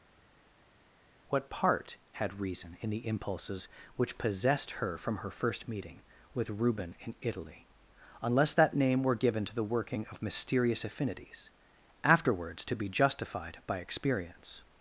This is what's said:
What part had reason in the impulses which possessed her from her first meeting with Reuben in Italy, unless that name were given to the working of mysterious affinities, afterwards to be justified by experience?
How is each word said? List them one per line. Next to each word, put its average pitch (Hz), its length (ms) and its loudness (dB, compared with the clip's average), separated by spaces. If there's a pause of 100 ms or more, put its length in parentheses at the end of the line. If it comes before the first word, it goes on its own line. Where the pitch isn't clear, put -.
(1300)
What 135 200 0
part - 480 0 (160)
had 98 260 -2
reason 90 420 -4
in 110 80 -2
the 110 180 -2
impulses 101 640 -4 (260)
which - 220 0
possessed 120 540 0
her 90 260 -4
from 110 200 -4
her 92 140 -6
first - 360 -2
meeting - 360 -8 (300)
with 117 160 -2
Reuben 104 520 0
in 113 200 -8
Italy, 87 460 -6 (540)
unless 123 340 4
that 160 200 6
name 131 280 4
were 131 120 4
given 110 300 2
to 110 100 -10
the 117 80 0
working 107 480 -2
of 104 120 -8
mysterious 117 600 2
affinities, - 680 -4 (520)
afterwards 98 640 4
to 123 100 0
be 104 140 -2
justified 95 800 0
by 95 120 -2
experience? - 840 -4 (180)